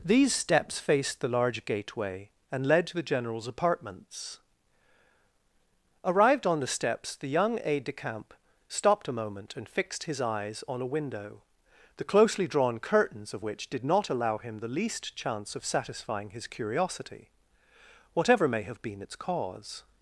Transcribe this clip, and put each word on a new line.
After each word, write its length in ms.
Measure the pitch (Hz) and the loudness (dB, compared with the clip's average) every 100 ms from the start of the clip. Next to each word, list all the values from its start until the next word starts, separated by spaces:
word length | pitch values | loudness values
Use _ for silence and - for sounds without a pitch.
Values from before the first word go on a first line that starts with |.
These 300 | 165 240 277 | 6 6 6
steps 460 | - - 160 - - | 2 4 2 2 -6
faced 420 | - 147 135 - | 2 2 2 -4
the 60 | 131 | 0
large 360 | 123 123 110 | 2 2 0
gateway, 680 | - 104 101 - 98 95 101 _ _ | -2 -2 -2 -6 -6 -6 -12 _ _
and 140 | 131 | -4
led 220 | 135 160 170 | 4 4 4
to 80 | |
the 80 | 175 | -6
general's 440 | 139 135 117 113 117 | -2 -2 -2 -6 -8
apartments. 920 | - 175 175 107 92 - - - - _ _ _ _ _ _ _ _ _ _ _ _ _ _ _ _ | 0 0 0 -4 -14 -16 -14 -14 -14 _ _ _ _ _ _ _ _ _ _ _ _ _ _ _ _
Arrived 440 | - 180 226 277 190 | 0 6 6 6 2
on 120 | 160 | 0
the 80 | 123 | 0
steps, 480 | - 127 113 - | 0 0 -2 -6
the 140 | - 139 | -8 -2
young 300 | 151 214 233 | 2 2 0
aide 200 | 156 147 | -2 -2
de 80 | 123 | -2
camp 420 | - 139 110 - - _ _ _ | -8 -8 -8 -12 -20 _ _ _
stopped 400 | - 208 208 - | 2 4 4 0
a 60 | |
moment 400 | 117 110 98 104 | -4 -4 -8 -12
and 140 | - 107 | -12 -4
fixed 360 | - - - | -4 -4 -6
his 140 | - 139 | -6 -2
eyes 440 | 120 107 104 110 - | 0 0 -4 -8 -8
on 140 | 123 | -6
a 100 | 127 | -2
window, 500 | 156 139 110 104 107 _ _ _ _ - - | -2 -4 -8 -10 -16 _ _ _ _ -20 -10
the 60 | |
closely 440 | - 202 226 - 165 | 4 6 6 4 0
drawn 320 | 147 127 113 | 2 2 0
curtains 540 | - 214 - 113 104 | 2 4 4 -4 -10
of 120 | 107 | -6
which 260 | 107 104 - | -6 -6 -8
did 140 | 135 | -4
not 260 | 135 190 - | 2 2 2
allow 280 | 131 117 107 | 0 0 0
him 220 | 120 110 | -6 -8
the 80 | 117 | -4
least 440 | 139 220 - - - | -2 -2 -4 -10 -6
chance 380 | 143 110 104 | -4 -4 -6
of 120 | - - | -8 -2
satisfying 640 | 151 - 117 - 104 104 | -2 -4 -12 -6 -6 -6
his 180 | 113 - | -12 -12
curiosity, 800 | - 110 131 185 - - - - _ _ _ _ _ - - _ | -6 -2 0 -2 -4 -12 -14 -20 _ _ _ _ _ -20 -20 _
whatever 340 | - 165 240 151 | 0 4 6 4
may 140 | 113 | 2
have 200 | 98 120 | -4 -10
been 180 | 120 101 | -10 -8
its 140 | 98 - | -12 -8
cause. 680 | - 175 95 101 95 - _ _ | -4 -2 -4 -6 -14 -16 _ _